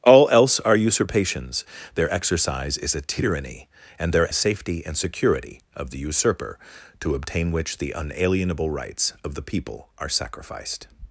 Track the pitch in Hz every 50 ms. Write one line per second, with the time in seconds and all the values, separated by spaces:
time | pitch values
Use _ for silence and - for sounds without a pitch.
0 | - 123 131 135 147 135 - 117 127 135 - - - 113 107 107 110 113 107 -
1 | 104 95 - 107 95 - - 65 64 62 62 - - - - - - - - -
2 | 82 - - 90 - - 90 80 - - 69 65 69 71 71 71 73 69 - 73
3 | 69 - - - - 107 87 71 65 62 57 - - _ _ - - - - -
4 | 85 85 82 82 82 - - - - 104 110 - - - 87 82 - 87 78 -
5 | - 87 - - - 117 80 65 - 50 - - _ _ _ - 73 67 - 67
6 | 71 76 76 - - 117 95 - - 50 50 _ - - - - - - _ _
7 | - 85 71 69 71 - - 87 85 85 82 80 80 - - - 78 71 - 85
8 | 80 73 - 76 90 92 95 95 92 90 82 73 80 78 73 67 60 50 50 -
9 | - - - - - 78 69 - 62 - - 87 - - 53 55 - _ _ -
10 | 71 69 - - - - - - - - - 50 50 - - - - - - -
11 | - -